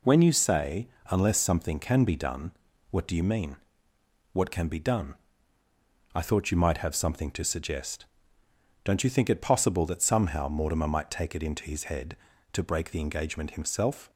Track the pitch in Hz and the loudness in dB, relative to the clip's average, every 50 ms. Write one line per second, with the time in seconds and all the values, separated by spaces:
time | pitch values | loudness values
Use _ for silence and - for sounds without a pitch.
0 | _ 127 139 165 170 170 156 - - - 92 76 71 71 78 98 123 - _ _ | _ 6 8 8 8 8 6 4 2 4 2 2 2 -2 -4 -6 -8 -10 _ _
1 | _ - 98 92 95 104 107 - - - 90 82 - - 78 76 - - 123 131 | _ 0 2 4 4 4 2 2 2 2 0 0 0 -2 -6 -6 -2 2 4 4
2 | 123 92 80 67 - 65 64 67 73 87 _ _ _ _ _ _ _ _ - 92 | 4 4 2 -2 -2 -6 -6 -6 -10 -12 _ _ _ _ _ _ _ _ -4 -4
3 | - - 90 82 87 98 110 113 87 73 69 - _ _ _ _ _ _ _ _ | -2 0 -2 0 0 0 0 -2 -4 -6 -10 -14 _ _ _ _ _ _ _ _
4 | _ _ _ _ _ _ _ 92 90 - - 92 82 78 82 80 80 127 123 107 | _ _ _ _ _ _ _ -2 -2 0 0 -2 -2 -2 -4 -2 -2 0 -2 -2
5 | 82 69 - _ _ _ _ _ _ _ _ _ _ _ _ _ _ _ _ _ | -4 -8 -12 _ _ _ _ _ _ _ _ _ _ _ _ _ _ _ _ _
6 | _ _ _ 87 87 - 113 101 - - 92 87 87 85 82 - - 80 76 - | _ _ _ -6 0 2 0 0 2 2 2 4 4 4 2 0 -4 -4 -4 -2
7 | - 80 78 - 78 73 - - 76 - - 87 - - 78 67 - - - - | -2 -2 -2 -2 -8 -8 -6 -6 -4 -4 -4 -4 -6 -6 -6 -6 -6 -10 -12 -14
8 | - _ _ _ _ _ _ _ _ _ _ _ _ _ _ _ _ 104 98 92 | -16 _ _ _ _ _ _ _ _ _ _ _ _ _ _ _ _ -2 0 0
9 | - 127 - 139 117 - 110 - - - 131 - - 120 87 87 80 73 87 - | 0 0 2 2 2 2 0 -2 2 2 2 2 2 0 2 2 0 -2 -2 -2
10 | - - 117 110 104 85 78 78 71 71 76 76 78 78 80 80 78 76 76 78 | 0 2 2 2 2 2 0 -2 -4 -2 -2 -2 -2 0 0 0 0 0 0 -2
11 | 76 - - - 82 78 - 82 80 78 76 - - 80 76 73 - - 80 67 | -2 -4 -6 -6 -6 -4 -4 -4 -4 -4 -4 -6 -6 -8 -8 -8 -6 -6 -6 -6
12 | 64 82 - _ _ _ _ _ _ _ - - 87 - 82 80 80 - - 85 | -6 -10 -14 _ _ _ _ _ _ _ -4 -4 -2 0 -2 -2 -2 -2 -4 -4
13 | 76 76 76 78 80 80 - - 78 76 - 78 76 - - - 104 127 147 - | -4 -2 -2 -4 -4 -4 -4 -6 -6 -6 -6 -8 -6 -4 -2 0 0 0 -2 -4
14 | - - _ | -16 -20 _